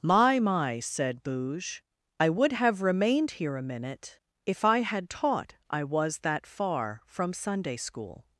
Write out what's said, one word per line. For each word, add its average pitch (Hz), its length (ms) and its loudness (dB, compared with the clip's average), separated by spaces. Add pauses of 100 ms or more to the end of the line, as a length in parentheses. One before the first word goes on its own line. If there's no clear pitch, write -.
"My, 233 360 6
my!" 165 400 0
said 127 420 -4
Booge. 135 640 -6 (360)
"I 160 100 6
would 254 240 2
have 226 280 2
remained 208 500 2
here 147 240 -4
a 131 60 -6
minute 131 580 -8 (260)
if - 180 -2
I 220 160 6
had 208 320 -4
taught - 480 -2 (140)
I 147 140 -2
was 156 340 0
that 151 280 -2
far 123 600 -4
from 180 260 -4
Sunday 180 460 -4
school." - 480 -12 (140)